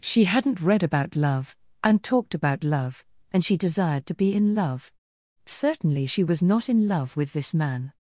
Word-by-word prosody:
She 230 - +4
hadn't 255 +1 +1
read 200 +4 +3
about 150 -3 -1
love, 140 -3 -1 0.3
and 215 -2 +4
talked 250 -6 0
about 145 -2 -2
love; 135 -4 -3 0.3
and 185 -2 +2
she 195 - +3
desired 165 -5 0
to 185 - -4
be 195 +3 +1
in 210 0 +2
love. 155 -11 -3 0.5
Certainly 170 - 0
she 185 +8 +2
was 170 0 0
not 220 +8 +2
in 220 -3 +3
love 155 -8 -3
with 145 -1 -3
this 145 -1 -2
man. 135 -4 -3
170 Hz, 185 wpm, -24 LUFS, 145-205 Hz, 0.5 s, She